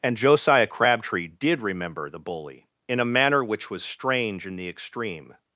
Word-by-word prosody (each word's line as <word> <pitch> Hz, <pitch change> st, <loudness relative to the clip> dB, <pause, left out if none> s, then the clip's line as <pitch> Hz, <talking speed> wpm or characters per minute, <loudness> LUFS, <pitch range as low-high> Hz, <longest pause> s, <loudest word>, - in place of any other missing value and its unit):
And 125 Hz, -2 st, 0 dB
Josiah 140 Hz, +5 st, +5 dB
Crabtree 115 Hz, -7 st, +1 dB
did 140 Hz, -, -1 dB
remember 90 Hz, -5 st, -6 dB
the -, -, -15 dB
bully 80 Hz, -4 st, -12 dB, 0.2 s
in 125 Hz, -1 st, -2 dB
a 120 Hz, -, +2 dB
manner 135 Hz, +3 st, +4 dB
which 110 Hz, -3 st, -6 dB
was -, -, -9 dB
strange 115 Hz, -8 st, -3 dB
in 95 Hz, -, -10 dB
the 90 Hz, 0 st, -9 dB
extreme. 90 Hz, -, -10 dB
115 Hz, 175 wpm, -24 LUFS, 90-130 Hz, 0.2 s, Josiah